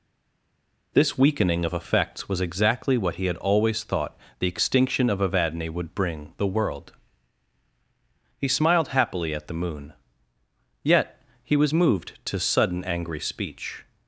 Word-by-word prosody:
This 145 Hz, -2 st, +4 dB
weakening 105 Hz, -, +3 dB
of 85 Hz, -, -2 dB
effects 85 Hz, -1 st, -1 dB
was 95 Hz, -2 st, -1 dB
exactly 105 Hz, +9 st, +1 dB
what 90 Hz, -6 st, -1 dB
he 95 Hz, +3 st, -5 dB
had 90 Hz, -2 st, -1 dB
always 105 Hz, +3 st, +2 dB
thought 110 Hz, -, -3 dB, 0.2 s
the -, -, +1 dB
extinction 125 Hz, +7 st, +2 dB
of 100 Hz, -3 st, -1 dB
Evadne 85 Hz, -4 st, 0 dB
would 85 Hz, 0 st, -7 dB
bring 80 Hz, -6 st, -4 dB
the 100 Hz, -, 0 dB
world. 95 Hz, -7 st, -3 dB, 1.4 s
He 135 Hz, -, -2 dB
smiled 160 Hz, +2 st, +3 dB
happily 95 Hz, -, 0 dB
at 75 Hz, 0 st, -6 dB
the 85 Hz, -, -7 dB
moon. 80 Hz, -3 st, -6 dB, 0.9 s
Yet -, -, +3 dB, 0.2 s
he 150 Hz, -, +1 dB
was 150 Hz, 0 st, +3 dB
moved 160 Hz, -, +1 dB
to -, -, -3 dB
sudden 90 Hz, 0 st, +2 dB
angry 85 Hz, -3 st, -4 dB
speech. -, -, -6 dB
95 Hz, 140 wpm, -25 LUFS, 85-125 Hz, 1.4 s, This